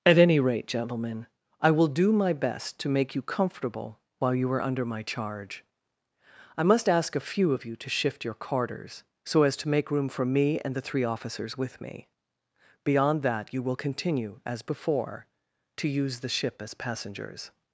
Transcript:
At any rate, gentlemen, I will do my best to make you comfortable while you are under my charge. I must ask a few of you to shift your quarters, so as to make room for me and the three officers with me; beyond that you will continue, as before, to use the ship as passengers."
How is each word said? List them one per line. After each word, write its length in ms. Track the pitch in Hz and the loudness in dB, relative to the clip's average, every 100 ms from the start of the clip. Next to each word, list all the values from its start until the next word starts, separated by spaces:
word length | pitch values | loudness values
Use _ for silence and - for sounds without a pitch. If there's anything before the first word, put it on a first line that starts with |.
At 140 | 175 170 | 8 8
any 220 | 175 156 | 8 6
rate, 260 | 127 117 | 4 0
gentlemen, 600 | - 117 117 120 117 113 117 _ _ _ | -4 -6 -4 -4 -6 -8 -12 _ _ _
I 100 | 160 | 4
will 180 | 156 165 | 6 4
do 240 | 135 196 | 4 4
my 220 | 220 190 | 4 2
best 460 | 147 131 123 - - | 0 -2 -4 -10 -6
to 100 | 147 | 0
make 240 | 135 135 | 2 0
you 80 | 139 | -2
comfortable 800 | - - 185 - 127 110 113 110 _ _ | -4 0 0 0 -6 -6 -10 -14 _ _
while 160 | 127 | 0
you 180 | 127 127 | 2 0
are 100 | 131 | 0
under 220 | 135 131 | -2 -2
my 200 | 120 110 | -4 -6
charge. 600 | 110 - 107 104 98 - _ _ _ _ _ _ _ - - - | -6 -6 -6 -8 -12 -16 _ _ _ _ _ _ _ -20 -12 0
I 60 | |
must 260 | 165 226 - | 4 4 4
ask 260 | 170 - | 2 2
a 120 | 143 - | -6 -4
few 260 | - 180 | 0 2
of 140 | 127 117 | 2 -4
you 100 | 113 | -10
to 140 | 131 | -6
shift 340 | - 143 - | -2 -2 -2
your 100 | 117 | -8
quarters, 720 | 107 - 135 120 113 - - _ _ - | -8 -4 -2 -2 -6 -12 -16 _ _ 2
so 180 | 160 | 4
as 140 | 143 - | 4 2
to 120 | 156 | 0
make 220 | 147 143 | 0 0
room 160 | 147 135 | -2 -2
for 160 | - | -2
me 340 | 127 135 143 160 | 2 4 2 0
and 100 | - | -2
the 120 | 131 - | -6 -4
three 180 | 139 | -2
officers 540 | 120 117 113 - 110 - | 0 -2 -6 -8 -8 -4
with 240 | 131 - | -6 -6
me; 260 | - - - _ _ _ _ _ _ _ - | -12 -12 -18 _ _ _ _ _ _ _ 2
beyond 380 | 139 139 156 | 4 4 2
that 300 | 131 113 104 | 0 -2 -4
you 80 | 131 | -4
will 140 | 127 127 | -4 -4
continue, 640 | 143 135 180 143 107 98 - | -4 -4 -2 -2 -4 -8 -8
as 160 | 120 | -8
before, 680 | - 147 - 139 - 107 - _ _ _ _ - | -6 -4 -2 -2 -2 -10 -16 _ _ _ _ -6
to 140 | 151 | -2
use 320 | 139 139 123 | -2 -2 -4
the 80 | 123 | -6
ship 320 | - 131 - | -4 -4 -6
as 120 | 107 | -14
passengers." 760 | - 127 113 104 101 104 - - _ _ | -8 -8 -6 -8 -10 -12 -12 -18 _ _